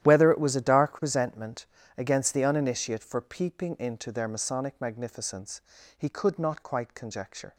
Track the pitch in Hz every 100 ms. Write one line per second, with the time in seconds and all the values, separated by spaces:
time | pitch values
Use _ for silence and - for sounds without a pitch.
0 | 147 151 160 156 147 131 123 135 147 -
1 | 151 135 123 107 110 117 - _ - -
2 | 127 135 127 143 135 151 135 117 - 110
3 | - 123 - - 180 - 175 - 123 113
4 | - 117 110 110 - 131 135 _ 123 113
5 | 120 - - 95 101 - _ - - _
6 | 147 - 202 - 160 151 - 127 120 -
7 | 117 104 95 - 98